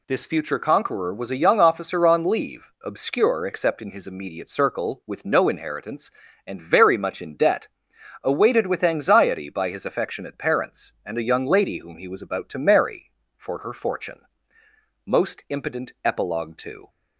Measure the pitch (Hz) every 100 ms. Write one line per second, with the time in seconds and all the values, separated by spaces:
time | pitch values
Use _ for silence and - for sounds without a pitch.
0 | _ 131 - 156 151 135 - 175 214 107
1 | 90 104 120 131 170 220 165 160 165 180
2 | 170 165 170 214 90 60 - _ - 104
3 | - 240 185 80 92 - 120 - 104 95
4 | 92 92 95 80 - - 139 - 90 -
5 | - 98 98 143 180 87 80 73 95 143
6 | - _ - _ - 98 82 185 220 113
7 | 98 - 82 76 151 - - _ _ _
8 | - - 135 143 220 233 185 180 170 160
9 | 139 220 127 82 71 98 92 95 95 -
10 | 110 - 85 - 160 143 71 - - _
11 | 104 117 113 127 131 190 151 85 82 82
12 | 92 95 87 92 - 135 160 202 78 55
13 | _ _ _ _ - 87 - 120 113 -
14 | - - _ _ _ _ _ _ _ _
15 | - 131 185 - _ 143 135 123 127 _
16 | 117 113 92 82 80 80 82 55 50 _
17 | _